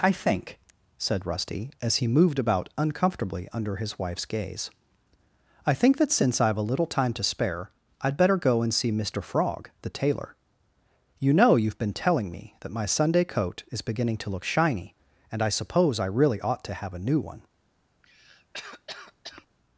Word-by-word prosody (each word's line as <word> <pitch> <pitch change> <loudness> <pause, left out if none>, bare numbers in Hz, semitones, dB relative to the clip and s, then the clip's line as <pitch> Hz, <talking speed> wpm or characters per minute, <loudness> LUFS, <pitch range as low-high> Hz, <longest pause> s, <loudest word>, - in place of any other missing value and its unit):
"I 190 - +7
think," 185 - -2 0.4
said - - -2
Rusty, 105 +7 -4
as 115 +2 +3
he 125 -4 -1
moved 145 +3 +4
about 110 -7 0
uncomfortably 150 - -1
under 105 -4 -4
his 105 0 -6
wife's 90 -1 -4
gaze, 100 -4 -5 0.9
"I 145 - +4
think 265 - +5
that 310 -3 +2
since 125 -2 +3
I've 110 -1 +3
a 105 +1 -2
little 150 +7 +1
time 130 -6 0
to 100 - -7
spare - - -1 0.3
I'd 135 +1 0
better 185 +3 +5
go 125 -8 +2
and 115 -1 0
see 120 0 +2
Mister 105 -2 -2
Frog, - - -2
the - - -6
tailor. - - -3 0.8
You 135 +1 +3
know 225 - +8
you've 110 -2 0
been 105 -3 -2
telling 135 - 0
me 85 - -15
that - - -10
my 110 -1 -4
Sunday 165 - +3
coat 110 - -4
is - - -4
beginning 115 0 -2
to 105 - -7
look 95 -2 -6
shiny 155 - 0 0.4
and 110 0 -4
I 110 - +2
suppose 160 - +2
I 110 - -1
really 120 +2 +2
ought - - -2
to - - -7
have 95 -3 -8
a 90 - -9
new 140 +11 +1
one." - - -11
115 Hz, 175 wpm, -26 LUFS, 105-150 Hz, 0.9 s, know